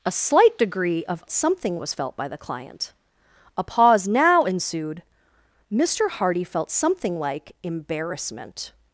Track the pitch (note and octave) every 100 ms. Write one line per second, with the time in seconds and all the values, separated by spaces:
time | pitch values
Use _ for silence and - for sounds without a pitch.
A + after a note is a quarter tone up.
0 | F#3 - - D4 A4+ - G#3+ F#3+ F3 E3
1 | E3 E3+ - - D#4 F#4 G3+ F3 C3+ -
2 | C3+ - C#3 - - B2+ B2+ - - _
3 | _ _ _ _ _ - F3+ - A#3 A3
4 | F#3 A#3 E4 F4 C4 F#3 - E3 D#3 D#3+
5 | _ _ _ _ _ _ _ G#3 E4+ -
6 | G#4+ - F#3 F3+ F3+ E3+ - - D#4 F#4
7 | G3+ E3+ C#3+ C#3+ - - F3+ E3 D3 D#3
8 | E3 F#3 - A2 A#2+ - - _ _